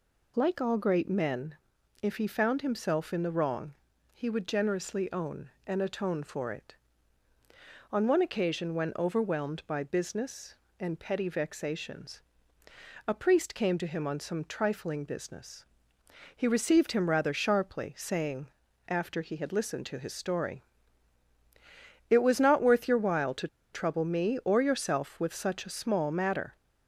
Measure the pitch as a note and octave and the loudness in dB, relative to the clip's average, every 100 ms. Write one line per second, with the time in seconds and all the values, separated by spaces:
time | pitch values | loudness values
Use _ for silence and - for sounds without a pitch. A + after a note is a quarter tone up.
0 | _ _ _ - D4+ - A#3+ A#3 G3+ F3+ | _ _ _ 0 2 2 0 2 4 2
1 | - F#3+ D#3 B2 D3+ - _ _ _ _ | 2 0 0 0 -4 -12 _ _ _ _
2 | G#3 - G#3+ - A3 C4+ C#4 A3+ - D#3+ | -4 -2 -4 2 2 2 -2 -2 0 0
3 | D#3+ F3 E3+ E3 D3 A#2+ D3+ - _ _ | 0 -2 0 2 0 0 -6 -14 _ _
4 | _ _ A#3+ A3 F#3 G#3 G#3+ F#3+ - G3+ | _ _ -2 -2 0 0 2 0 -4 -4
5 | F#3+ F3+ D#3 C#3+ D3 _ - F#3+ G3 - | -2 -4 -4 -8 -14 _ -6 -2 -2 -2
6 | G3 D#3+ C#3+ D3 A#2+ G#2 - - _ _ | -2 -2 -4 -6 -6 -8 -14 -20 _ _
7 | _ _ _ _ _ - - - - G#3 | _ _ _ _ _ -20 -20 -20 -4 0
8 | A3 D#4+ F4 A3+ F3 D#3 E3+ E3 D#3+ - | 4 4 2 0 0 0 -4 -2 -2 0
9 | F3 A3 G#3 D#3 C#3+ D#3 - D3+ C#3+ F3+ | 0 0 0 -2 -2 -6 -4 -4 0 -2
10 | F3 G#3 C4 - - - _ _ F3 E3 | -2 -4 -6 -8 -18 -20 _ _ -6 -6
11 | - G3 F#3 E3 D3+ - D3+ D#3 - - | -4 -4 -2 -2 -4 -4 -6 -6 -8 -12
12 | - - _ _ _ _ - - - - | -16 -18 _ _ _ _ -20 -20 -20 -10
13 | - G#3+ - F#4 - - G3 F3 F3 E3 | -6 0 4 4 4 0 0 2 -2 -2
14 | D3 D3 - E3 D#3 - G#3+ G#3 E3+ D3+ | -2 -4 -4 -6 -6 -2 -2 0 -4 -6
15 | D3 C3 - - - - - _ _ _ | -6 -8 -8 -16 -16 -20 -20 _ _ _
16 | _ - - - B3 A3+ - E4 - A3 | _ -20 -20 -2 2 2 4 4 4 0
17 | F3+ D#3+ D3 C#3+ - G3+ F#3 - - - | 2 2 2 0 2 2 2 -6 -8 -8
18 | - F3 D3+ C3 C#3+ _ _ _ - F3+ | -4 -2 -2 -4 -10 _ _ _ -4 -2
19 | F3 E3+ D#3+ D#3 C#3+ G3 - C3+ C3 C3 | -2 -6 -6 -6 -2 -2 -2 -6 -6 -8
20 | C3+ - - F3 C#3 C3 _ _ _ _ | -8 -6 -2 -2 -2 -6 _ _ _ _
21 | _ _ _ _ _ _ - - - - | _ _ _ _ _ _ -20 -20 -20 -20
22 | _ A#3 B3 B3+ C4+ D4 B3 A#3+ - A#3+ | _ 6 6 6 6 6 6 6 4 2
23 | G#3 E3 C3+ C3+ E3 _ _ - E3+ D#3+ | 4 2 0 -2 -8 _ _ -2 -2 0
24 | E3 E3+ F3+ B3+ - G#3+ C#4 B3+ - C#3+ | 0 2 0 0 2 4 4 0 0 0
25 | C#3 - E3 - G3 F#3 F3+ - A3+ G3 | -2 -4 -4 -2 -4 -4 -8 -6 0 0
26 | D3+ E3 F#3+ F#3 - _ _ _ | 2 0 0 -2 -6 _ _ _